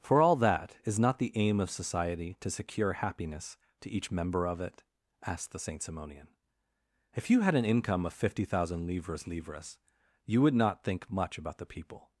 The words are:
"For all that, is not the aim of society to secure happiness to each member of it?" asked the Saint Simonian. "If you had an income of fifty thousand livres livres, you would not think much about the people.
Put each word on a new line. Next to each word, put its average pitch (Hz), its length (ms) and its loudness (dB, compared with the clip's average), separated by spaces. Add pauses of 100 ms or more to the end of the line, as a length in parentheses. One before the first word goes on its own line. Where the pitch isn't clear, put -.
"For 139 180 4
all 165 180 8
that, 101 460 2
is 107 160 0
not 123 200 4
the 117 160 -2
aim 107 240 2
of 92 100 0
society 87 720 -4
to - 100 -6
secure - 440 -2
happiness 82 640 -6 (240)
to - 80 -12
each 104 220 -4
member 87 360 0
of 87 120 -4
it?" - 220 -8 (400)
asked - 300 -6
the - 80 -12
Saint - 240 -8
Simonian. 76 460 -12 (840)
"If - 160 -6
you 247 120 6
had 190 120 2
an 123 120 4
income 107 420 2
of 80 60 -4
fifty - 300 0
thousand 85 440 -2
livres 85 400 -6
livres, 78 500 -10 (480)
you 113 160 4
would 143 140 6
not 110 280 2
think 92 280 -4
much 92 260 -2
about 78 220 -10
the 85 100 -10
people. - 400 -14 (100)